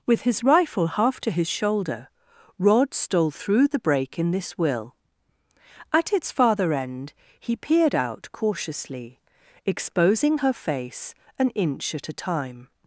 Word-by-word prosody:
With 235 -2 +3
his 240 -2 0
rifle 275 - +4
half 225 +9 +1
to 225 - -1
his 170 -1 -1
shoulder 210 +1 -2 0.5
Rod 215 +8 +4
stole 165 -5 +1
through 210 - +3
the 285 -1 -1
break 140 - -1
in 170 +1 +1
this 185 0 -4
will. 130 -8 -2 1.0
At 330 +6 +2
its 380 -5 0
farther 215 - +3
end 130 +1 -6 0.3
he 235 - -3
peered 320 +3 +2
out - - -3
cautiously, 145 - -5 0.5
exposing 205 - +2
her 270 -3 +2
face 135 - -6 0.2
an 260 -1 +2
inch 175 - -2
at 155 - -7
a - - -5
time. 130 -8 -6
190 Hz, 145 wpm, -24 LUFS, 150-245 Hz, 1.0 s, rifle